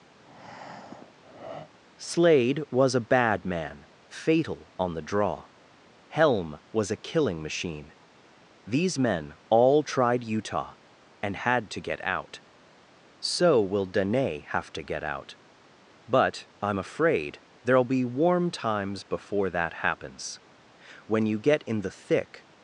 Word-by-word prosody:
Slade 155 Hz, -4 st, +4 dB
was 130 Hz, +1 st, +4 dB
a 120 Hz, -4 st, +1 dB
bad 115 Hz, -6 st, +3 dB
man, 85 Hz, -3 st, -6 dB, 0.2 s
fatal 160 Hz, -1 st, -1 dB
on 90 Hz, -2 st, -2 dB
the 80 Hz, -, -7 dB
draw. 100 Hz, +3 st, -2 dB, 0.6 s
Helm 75 Hz, -2 st, +2 dB
was 110 Hz, -1 st, 0 dB
a 105 Hz, -, -4 dB
killing 135 Hz, -, -1 dB
machine. 75 Hz, -1 st, -7 dB, 0.7 s
These 155 Hz, +3 st, 0 dB
men 80 Hz, -, -1 dB
all 130 Hz, +7 st, +7 dB
tried 125 Hz, -3 st, +1 dB
Utah, 110 Hz, -2 st, -4 dB, 0.5 s
and 100 Hz, -3 st, -4 dB
had 120 Hz, -6 st, 0 dB
to -, -, -7 dB
get -, -, -6 dB
out. -, -, -4 dB, 0.8 s
So 175 Hz, -1 st, +4 dB
will 100 Hz, 0 st, -1 dB
Dene 95 Hz, -, 0 dB
have -, -, -3 dB
to -, -, -8 dB
get -, -, -6 dB
out. -, -, -7 dB, 0.7 s
But -, -, +2 dB
I'm -, -, -1 dB
afraid 75 Hz, -, 0 dB, 0.2 s
there'll 125 Hz, +1 st, +5 dB
be 130 Hz, 0 st, 0 dB
warm 175 Hz, +8 st, +2 dB
times 100 Hz, -, -3 dB
before 100 Hz, -2 st, -3 dB
that 85 Hz, -2 st, -3 dB
happens. -, -, -4 dB, 0.7 s
When 110 Hz, +1 st, +1 dB
you 110 Hz, 0 st, 0 dB
get 150 Hz, +7 st, +3 dB
in 110 Hz, -3 st, -3 dB
the 95 Hz, -1 st, -6 dB
thick -, -, -3 dB
110 Hz, 125 wpm, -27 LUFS, 95-130 Hz, 0.8 s, all